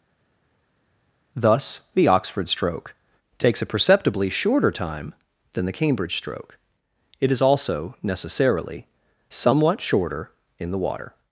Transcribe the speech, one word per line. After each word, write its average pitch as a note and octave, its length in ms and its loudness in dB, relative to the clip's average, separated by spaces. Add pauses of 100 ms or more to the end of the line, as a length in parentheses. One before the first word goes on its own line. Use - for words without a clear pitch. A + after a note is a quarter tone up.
(1300)
Thus A2+ 460 2 (140)
the F3+ 120 6
Oxford F#2 420 0
stroke - 440 -4 (460)
takes B2 220 2
a A#2+ 60 -2
perceptibly G#2 640 2
shorter G3+ 420 0
time E2 420 -8 (400)
than F#2 120 -2
the F#2 80 -4
Cambridge A2+ 420 -2
stroke; - 440 -12 (600)
it C3+ 120 0
is B2 100 0
also, B2+ 640 0
necessarily, F#2 840 -2 (460)
somewhat D3+ 500 2
shorter E2 500 -2 (280)
in F2 100 -6
the F#2+ 80 -4
water. E2+ 380 -6 (160)